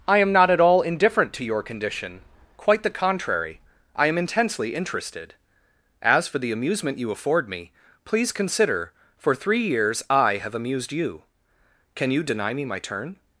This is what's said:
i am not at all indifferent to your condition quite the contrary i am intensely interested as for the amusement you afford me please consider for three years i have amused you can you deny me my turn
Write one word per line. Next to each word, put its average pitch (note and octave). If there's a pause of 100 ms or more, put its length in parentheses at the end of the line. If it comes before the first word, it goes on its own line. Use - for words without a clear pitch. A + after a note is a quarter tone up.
i G3
am G3
not F#3
at F3+
all F3
indifferent E3+
to -
your A2
condition G2+ (360)
quite G#3+
the G#3
contrary F#2 (360)
i D3
am D#3+
intensely F3
interested F2 (680)
as C3+
for -
the B2
amusement C#3
you A#2+
afford C#3+
me F2 (340)
please A#3
consider E3+ (240)
for C#3
three A3
years A2+
i B2+
have G2+
amused A#2+
you C#3 (720)
can C3
you D3
deny A2
me C#3
my G2+
turn A#2 (240)